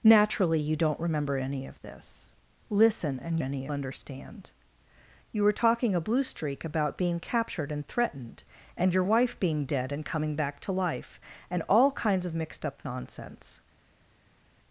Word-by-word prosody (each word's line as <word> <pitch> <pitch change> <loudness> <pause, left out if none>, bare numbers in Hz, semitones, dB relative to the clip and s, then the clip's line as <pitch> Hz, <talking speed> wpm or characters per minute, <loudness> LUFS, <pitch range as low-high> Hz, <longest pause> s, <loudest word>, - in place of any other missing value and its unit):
"Naturally 210 -7 +6
you 155 +1 0
don't 155 -1 +1
remember 150 -4 0
any 135 0 -3
of - - -15
this. - - -14 0.4
Listen 205 -10 +3
and 165 +3 -2
any 135 -2 -3
understand. 140 +6 -6 0.8
You 210 -2 +1
were 210 - +6
talking 230 -2 +3
a 175 - +2
blue 240 +10 +1
streak 150 - -5
about 155 -2 -1
being 175 -2 0
captured 190 - -2
and 150 0 -4
threatened, 140 - -3 0.3
and 180 0 +3
your 185 0 +3
wife 230 +5 +3
being 155 -6 +1
dead 130 0 -2
and 150 +2 -4
coming 155 -1 -2
back 145 -2 -2
to 190 - -3
life, 185 -2 -3 0.3
and 180 -2 -1
all 250 +7 +7
kinds 200 -8 0
of 175 - -4
mixed 160 -1 -4
up 145 - -4
nonsense. 125 -1 -9
165 Hz, 160 wpm, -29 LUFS, 145-205 Hz, 0.8 s, all